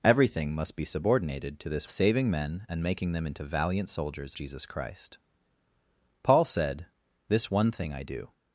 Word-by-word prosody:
Everything 115 - +5
must 80 0 -3
be - - -4
subordinated 70 0 0
to - - -8
this 75 -1 -3
saving 110 +5 +4
men 80 +6 -3
and 85 -4 -5
making 90 +1 -1
them 85 -1 -3
into 75 0 -8
valiant 90 +7 -1
soldiers 70 -2 -5
Jesus 70 -2 -8
Christ. - - -10 1.1
Paul - - +8
said: - - 0 0.4
"This 110 +2 +3
one 105 +3 +3
thing 90 -10 -6
I 70 - -8
do." 70 - -9
80 Hz, 160 wpm, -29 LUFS, 75-100 Hz, 1.1 s, Paul